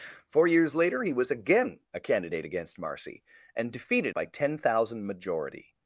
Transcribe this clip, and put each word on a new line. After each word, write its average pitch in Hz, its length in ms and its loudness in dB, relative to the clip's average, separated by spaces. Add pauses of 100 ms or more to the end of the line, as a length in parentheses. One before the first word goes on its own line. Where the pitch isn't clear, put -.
(260)
Four 160 200 4
years 165 280 4
later 180 280 2
he 180 100 0
was 127 180 2
again 131 480 2 (140)
a 90 60 -6
candidate 85 460 -2
against 82 340 -6
Marcy - 440 -8 (320)
and 117 160 -4
defeated 131 440 -2
by 82 120 -2
ten 143 320 -4
thousand 113 480 0
majority. 85 680 -6 (120)